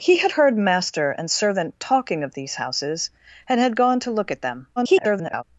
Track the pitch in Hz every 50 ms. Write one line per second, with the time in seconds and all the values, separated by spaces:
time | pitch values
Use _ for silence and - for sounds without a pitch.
0 | - - 370 339 381 381 - 302 294 277 240 214 202 190 180 185 180 - - 165
1 | 147 143 - - 165 165 - - 214 208 196 190 165 - - _ - - 262 262
2 | 247 - 190 156 147 131 - 139 135 135 - - 120 127 127 - 139 143 160 165
3 | - - _ _ _ - - - _ - 262 233 247 254 220 233 247 247 254 254
4 | - 247 226 214 202 - 139 - - 127 120 127 135 _ _ 247 247 - 370 370
5 | - 214 208 190 170 156 - 113 123 _ _